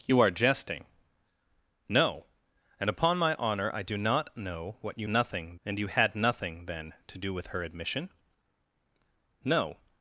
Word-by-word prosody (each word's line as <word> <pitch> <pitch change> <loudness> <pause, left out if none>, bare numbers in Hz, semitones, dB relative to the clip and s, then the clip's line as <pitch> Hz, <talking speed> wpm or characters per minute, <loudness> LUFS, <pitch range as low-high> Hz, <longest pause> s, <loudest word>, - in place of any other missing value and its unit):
"You 130 -1 +6
are 105 - +8
jesting." 130 +9 +2 1.0
"No; - - +4 0.5
and 100 - +1
upon 165 +10 +3
my 160 -2 +3
honor 105 -7 -1
I 105 - -4
do 105 +3 -4
not 120 +10 +1
know 95 -1 -8
what 105 +1 -7
you 110 -2 -5
nothing." 100 -7 0
"And 100 0 -3
you 105 - -1
had 100 - +4
nothing, 95 -7 0
then, 80 -2 -8
to - - -14
do 95 +1 -4
with 90 -1 -6
her 90 - -4
admission?" 85 - -4 1.3
"No." - - +1
105 Hz, 155 wpm, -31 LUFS, 90-120 Hz, 1.3 s, are